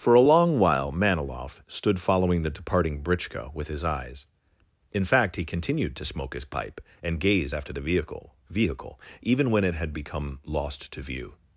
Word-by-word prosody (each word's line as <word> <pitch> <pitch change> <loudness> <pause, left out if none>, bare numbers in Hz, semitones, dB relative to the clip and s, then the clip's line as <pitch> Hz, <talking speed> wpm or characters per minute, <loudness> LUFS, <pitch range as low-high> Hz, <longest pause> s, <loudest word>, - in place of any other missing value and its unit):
For 120 - +6
a 125 +2 +9
long 165 0 +7
while 70 -8 +4
Manilov 80 -8 -1
stood 100 -3 +1
following 90 -1 +3
the 80 -1 -3
departing 80 -5 -1
britchka 90 -4 -2
with 75 0 -7
his 75 +1 -5
eyes. 70 -4 -4 0.7
In 100 -2 0
fact, 105 -3 +4
he 90 - -3
continued 85 0 -2
to - - -4
smoke - - -1
his 60 - -7
pipe - - -7 0.2
and 85 -2 -3
gaze 100 0 +3
after - - -6
the 70 +2 -7
vehicle 90 +2 -3
vehicle - - -2 0.2
even 125 +2 +2
when 105 -3 +4
it 90 -2 +1
had 80 -2 -5
become 75 -2 -7
lost 75 -2 -5
to - - -8
view. 65 -2 -9
85 Hz, 180 wpm, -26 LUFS, 75-95 Hz, 0.7 s, a